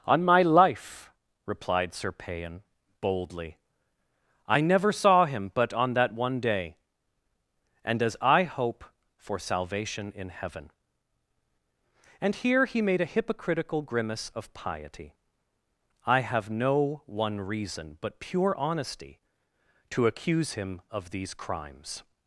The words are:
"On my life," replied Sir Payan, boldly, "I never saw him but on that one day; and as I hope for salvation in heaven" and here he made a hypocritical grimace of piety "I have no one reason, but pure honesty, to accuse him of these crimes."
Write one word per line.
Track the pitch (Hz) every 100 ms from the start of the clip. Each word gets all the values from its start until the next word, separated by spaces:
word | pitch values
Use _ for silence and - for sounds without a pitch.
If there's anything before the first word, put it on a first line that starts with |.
"On | - 147
my | 180 180
life," | 180 160 185 113 - - - _ _ _
replied | - 104 - 90 90
Sir | - 95
Payan, | - - 85 85 87 _ _ _ _
boldly, | 101 95 87 87 80 - _ _ _ _ _ _ _ _ -
"I | 135
never | 156 190 208
saw | - 202 180
him | 170 123 98
but | - 117
on | 113 127
that | 123 120
one | 110 123 131
day; | 117 101 85 - _ _ _ _ _ _ _ _ _ _
and | - 113
as | 117 -
I | 123 160
hope | 175 - 120 - - _ _
for | _ - 98
salvation | - 90 90 101 110 - 101
in | 104 92
heaven" | - 90 82 73 _ _ _ _ _ _ _ _ _ _ _ _ _ _ _
and | 196
here | 202 247 254
he | 262 233
made | 208 185
a | 170
hypocritical | 220 220 220 - 165 156 156
grimace | 147 120 110 110 - 113
of | -
piety | - 95 78 73 - 76 _ _ _ _ _ _ _ _ _ -
"I | 127
have | 110 120 104
no | 110 131 143 143 147 -
one | 104 107 104
reason, | 95 107 98 - 80 78
but | 107 _
pure | - 185 190
honesty, | - 147 165 123 - 69 - _ _ _ _ _ _ _
to | - 117
accuse | - - 165 156
him | - 95 90 _
of | 107 90
these | 98 95
crimes." | - - 87 73 69 71 - _ _